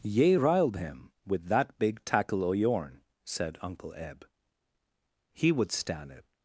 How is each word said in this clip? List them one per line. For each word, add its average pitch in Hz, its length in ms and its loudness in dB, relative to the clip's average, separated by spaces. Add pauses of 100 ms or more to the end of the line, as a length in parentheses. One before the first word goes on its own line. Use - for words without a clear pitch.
'Ye 123 320 4
riled 151 440 4
him 71 400 -10 (120)
with 90 200 -2
that 117 320 0
big 110 260 -2
tackle 101 400 0
o' 90 80 2
yourn,' 101 500 0 (220)
said 82 380 -6
Uncle 87 320 -10
Eb. 73 320 -12 (1040)
'He 165 200 2
would 120 200 0
stan' 76 380 -8
it.' 65 160 -20 (200)